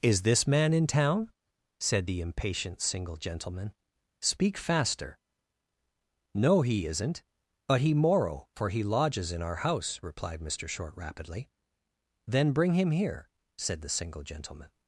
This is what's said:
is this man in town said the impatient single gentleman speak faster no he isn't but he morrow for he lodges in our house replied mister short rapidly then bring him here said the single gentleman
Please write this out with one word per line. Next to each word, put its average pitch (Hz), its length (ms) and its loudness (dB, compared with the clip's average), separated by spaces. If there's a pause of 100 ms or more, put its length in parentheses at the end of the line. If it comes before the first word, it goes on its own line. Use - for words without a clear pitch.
is 104 200 4
this 104 240 4
man 156 260 4
in 160 140 4
town 151 420 2 (500)
said 95 280 2
the 90 160 -2
impatient 87 600 -4
single 87 360 -4
gentleman 90 560 -6 (480)
speak - 360 0
faster - 600 -2 (1160)
no 151 280 4
he 113 240 2
isn't 90 380 -4 (440)
but 131 140 4
he 156 120 4
morrow 147 640 2
for 104 140 -2
he 110 120 -2
lodges 104 520 0
in 85 80 -4
our 85 160 -4
house - 440 -2
replied 82 400 -8
mister - 280 -8
short - 260 -8
rapidly 85 540 -10 (760)
then 135 280 2
bring 170 220 2
him 185 160 2
here 165 360 -2 (300)
said 80 240 -6
the 78 80 -10
single 80 340 -6
gentleman 73 460 -12 (180)